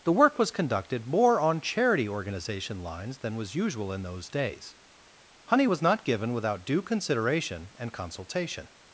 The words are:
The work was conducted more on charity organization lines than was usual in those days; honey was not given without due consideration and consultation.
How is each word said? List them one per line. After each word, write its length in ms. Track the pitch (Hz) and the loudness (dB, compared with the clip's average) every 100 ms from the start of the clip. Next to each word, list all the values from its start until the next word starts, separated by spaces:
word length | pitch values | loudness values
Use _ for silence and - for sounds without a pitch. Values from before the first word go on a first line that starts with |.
The 100 | - | 4
work 260 | 180 285 - | 6 6 6
was 100 | 214 | 0
conducted 560 | - 151 104 - 123 | 0 0 0 0 -4
more 340 | 113 170 240 220 | 0 4 6 6
on 220 | 156 160 | 2 0
charity 480 | - - 247 185 104 | -2 0 2 2 0
organization 720 | 101 98 98 98 98 - 98 | -2 -4 -6 -4 -6 -6 -8
lines 400 | 87 82 107 131 | -8 -8 -8 -8
than 160 | 113 | -6
was 180 | 113 101 | -6 -4
usual 400 | 147 214 120 98 | -2 -2 -2 -4
in 80 | 95 | -4
those 280 | 92 90 85 | -6 -8 -6
days; 480 | 143 123 - - - - - - - - - | -4 -4 -6 -16 -20 -20 -20 -20 -20 -20 -20
honey 220 | - 254 269 | 0 2 4
was 160 | 170 | 4
not 240 | 165 214 - | 4 2 2
given 260 | 113 113 | 0 0
without 340 | 120 107 101 92 | 0 -2 -2 0
due 160 | 156 | -2
consideration 880 | 190 220 - 123 113 160 - 85 95 - | 0 -4 0 0 2 0 -2 -8 -10 -10
and 160 | 117 | -8
consultation. 800 | - 87 - 92 185 170 - - - - | -6 -10 -10 -8 -6 -6 -8 -14 -20 -20